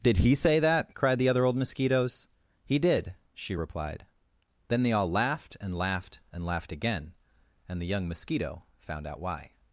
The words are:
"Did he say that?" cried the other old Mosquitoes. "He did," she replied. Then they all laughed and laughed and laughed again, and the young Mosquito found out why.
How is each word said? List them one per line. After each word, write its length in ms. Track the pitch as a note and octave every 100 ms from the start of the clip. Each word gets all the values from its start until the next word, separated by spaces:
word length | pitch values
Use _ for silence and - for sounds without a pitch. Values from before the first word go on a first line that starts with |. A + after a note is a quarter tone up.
"Did 140 | B2+ G2+
he 160 | B2
say 240 | C#3 E3 D#3
that?" 360 | D#3 D#3+ -
cried 240 | - C3+ B2+
the 100 | B2+
other 160 | B2
old 100 | B2+
Mosquitoes. 720 | B2 B2+ - C3 C3 B2 - - _ _ _
"He 140 | - C#3+
did," 360 | F3 B2+ F2 - _
she 220 | - -
replied. 520 | F2+ D#2+ - D2+ - - _ _ _ _ _ _
Then 140 | A#2+
they 100 | B2
all 180 | A2 F#2
laughed 460 | F#2+ B2+ D3+ - -
and 180 | G2 F2
laughed 420 | F#2 F#2 - - _
and 140 | E2+
laughed 260 | F2 E2+ -
again, 440 | D2+ A2+ F#2+ D2 - _ _ _ _ -
and 140 | F2+
the 60 | F2
young 200 | G2 F2
Mosquito 560 | E2+ - D#3 D#2 E2+ _ _
found 280 | - D2+ D2+
out 120 | D2
why. 320 | F2+ D#2 C#2+ _ _